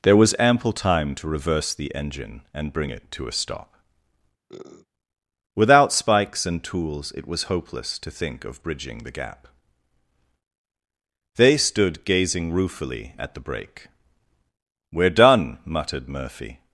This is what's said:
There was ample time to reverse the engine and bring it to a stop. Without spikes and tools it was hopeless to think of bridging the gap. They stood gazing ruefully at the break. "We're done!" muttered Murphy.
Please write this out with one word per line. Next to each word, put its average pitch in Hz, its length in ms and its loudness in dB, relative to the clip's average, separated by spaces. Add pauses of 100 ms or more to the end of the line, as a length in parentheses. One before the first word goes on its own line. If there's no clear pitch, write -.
There 101 140 8
was 110 220 8
ample 120 340 2
time 80 420 0
to - 120 -10
reverse 78 480 -2
the 71 180 -8
engine 67 480 -10 (140)
and 76 180 -6
bring 73 180 -4
it - 240 -14
to 65 140 -10
a 57 60 -10
stop. - 420 -10 (1800)
Without 139 380 6
spikes - 520 0
and 85 180 -4
tools 76 520 -6
it - 120 -12
was - 160 -6
hopeless - 560 -6
to - 120 -12
think 69 320 -8
of 60 200 -14
bridging 65 360 -8
the 58 120 -14
gap. - 360 -12 (1900)
They 131 220 6
stood 95 480 0
gazing 90 480 0
ruefully 71 680 -4
at - 160 -10
the 65 60 -12
break. - 460 -12 (1040)
"We're 87 220 2
done!" 110 500 6
muttered 71 420 -6
Murphy. 64 540 -10 (120)